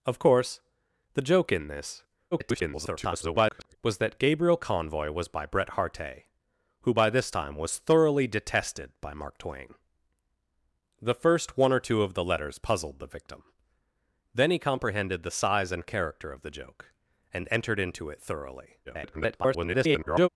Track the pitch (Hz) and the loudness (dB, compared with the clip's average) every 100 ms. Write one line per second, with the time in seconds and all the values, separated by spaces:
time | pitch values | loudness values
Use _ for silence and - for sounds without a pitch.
0 | - 120 143 127 127 - _ _ _ _ | -2 4 6 6 4 -8 _ _ _ _
1 | _ - 131 185 - 90 73 73 - - | _ -6 2 2 4 -2 -2 -10 -10 -14
2 | _ _ _ 175 - 117 82 69 - 82 | _ _ _ -6 -2 -2 -2 -4 -8 -4
3 | 101 87 - 85 110 - - _ 117 104 | -4 -2 0 2 2 0 -20 _ -4 -2
4 | 110 - 135 156 175 170 - 92 80 76 | -4 0 0 2 2 2 2 -2 -2 -4
5 | 76 80 85 80 76 95 90 - 87 - | -2 -4 -4 -8 -2 -2 -2 -2 -4 -4
6 | 71 65 _ _ _ _ _ _ - 113 | -12 -12 _ _ _ _ _ _ 0 4
7 | 110 123 - 92 73 73 82 - - 160 | 4 2 0 -4 -6 -6 -6 -4 4 6
8 | 156 143 127 107 - 110 - - 67 _ | 6 4 0 -2 0 -2 -2 -10 -14 _
9 | 76 73 73 _ - 67 64 - _ _ | -12 -10 -12 _ -12 -12 -16 -20 _ _
10 | _ _ _ _ _ _ _ _ _ _ | _ _ _ _ _ _ _ _ _ _
11 | 113 120 165 170 - - 131 127 - 113 | -4 2 4 2 0 4 4 4 2 2
12 | 101 90 90 85 73 - - 101 78 69 | 2 0 0 -2 -2 -8 -2 -2 -2 -10
13 | 71 - - - _ _ _ _ _ _ | -14 -14 -18 -20 _ _ _ _ _ _
14 | _ _ _ 120 147 175 143 131 117 101 | _ _ _ 0 2 2 0 0 -2 -2
15 | 95 87 87 - 101 101 92 87 - 107 | -2 -4 -4 -2 0 0 0 -6 -4 -4
16 | 82 - 78 67 78 73 - _ - _ | -4 -6 -14 -12 -12 -12 -16 _ -20 _
17 | _ _ _ 90 - 113 117 101 92 - | _ _ _ -10 -2 -2 0 -2 -2 -6
18 | 78 73 - 80 67 65 65 _ - - | -12 -12 -8 -8 -8 -14 -20 _ -14 -14
19 | 67 78 110 - 131 87 85 120 156 143 | -12 -4 -4 0 -2 0 0 2 2 0
20 | - 78 180 | 2 2 2